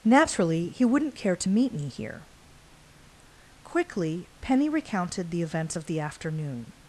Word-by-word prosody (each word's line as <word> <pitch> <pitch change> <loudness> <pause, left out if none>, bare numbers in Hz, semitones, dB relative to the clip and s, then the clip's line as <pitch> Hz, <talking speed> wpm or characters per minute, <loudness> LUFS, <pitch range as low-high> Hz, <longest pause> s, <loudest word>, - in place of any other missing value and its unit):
"Naturally 195 - +5
he 250 - +2
wouldn't 285 +3 +2
care 190 -4 +1
to 190 - -1
meet 235 +6 +4
me 145 -7 -5
here." 120 - -10 1.4
Quickly 180 - -2
Penny 265 +3 +3
recounted 190 - -2
the 170 -1 -1
events 160 +1 -3
of 170 -3 -6
the 160 -1 -3
afternoon. 150 -5 -6
180 Hz, 140 wpm, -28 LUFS, 160-255 Hz, 1.4 s, Naturally